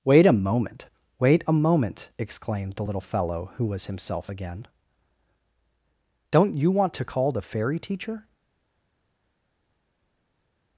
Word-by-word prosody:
"Wait 145 Hz, +6 st, +9 dB
a -, -, +9 dB
moment! 105 Hz, +1 st, -1 dB, 0.3 s
Wait 150 Hz, +7 st, +5 dB
a 160 Hz, -, +2 dB
moment!" 155 Hz, -, +1 dB
exclaimed 100 Hz, -3 st, -4 dB
the 105 Hz, -, -6 dB
little 100 Hz, -2 st, -5 dB
fellow 90 Hz, -2 st, -4 dB
who 120 Hz, -, -2 dB
was 100 Hz, -1 st, -3 dB
himself 95 Hz, 0 st, -4 dB
again. 95 Hz, +3 st, -10 dB, 1.6 s
''Don't 175 Hz, +3 st, +5 dB
you 155 Hz, +5 st, +3 dB
want 190 Hz, -2 st, +2 dB
to 130 Hz, -, -4 dB
call 130 Hz, +4 st, 0 dB
the -, -, -4 dB
fairy 120 Hz, +9 st, -3 dB
teacher?" 220 Hz, +4 st, -8 dB
120 Hz, 120 wpm, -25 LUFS, 100-160 Hz, 1.6 s, Wait